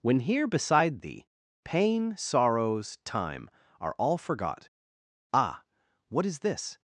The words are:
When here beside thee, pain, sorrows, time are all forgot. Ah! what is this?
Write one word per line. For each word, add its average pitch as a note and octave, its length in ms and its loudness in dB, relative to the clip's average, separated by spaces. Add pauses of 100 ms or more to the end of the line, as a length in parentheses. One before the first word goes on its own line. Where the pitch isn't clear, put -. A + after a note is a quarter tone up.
When B2 200 4
here B3+ 260 0
beside D#3+ 540 2
thee, B1 260 -14 (360)
pain, A3 540 0
sorrows, A2+ 880 2
time D#2 440 -4 (300)
are E2 200 -4
all D3 180 0
forgot. G#2 500 -6 (640)
Ah! B2 300 2 (440)
what E3 180 0
is F3+ 140 -6
this? - 400 -6 (140)